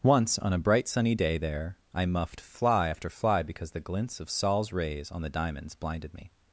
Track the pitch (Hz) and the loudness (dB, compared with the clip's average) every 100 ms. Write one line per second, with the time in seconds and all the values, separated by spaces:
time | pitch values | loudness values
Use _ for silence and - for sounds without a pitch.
0 | 127 139 110 - 101 90 90 113 - 123 | 6 4 4 0 2 2 4 4 4 2
1 | 113 113 82 80 78 76 85 90 _ 90 | 2 4 2 2 -2 -2 -6 -8 _ -2
2 | 90 87 82 - - - 120 110 82 76 | 0 0 -2 -6 -20 0 2 4 2 -2
3 | - - 110 98 78 - 85 85 76 92 | -8 -2 2 2 0 -6 -8 -8 -4 -4
4 | 123 - 80 - 101 101 107 90 80 73 | -4 -8 -8 -2 0 0 0 -2 -2 -4
5 | 73 87 78 78 82 71 78 - 80 80 | -8 -6 -4 -2 -2 -4 -10 -8 -6 -6
6 | 76 85 - _ _ | -8 -12 -18 _ _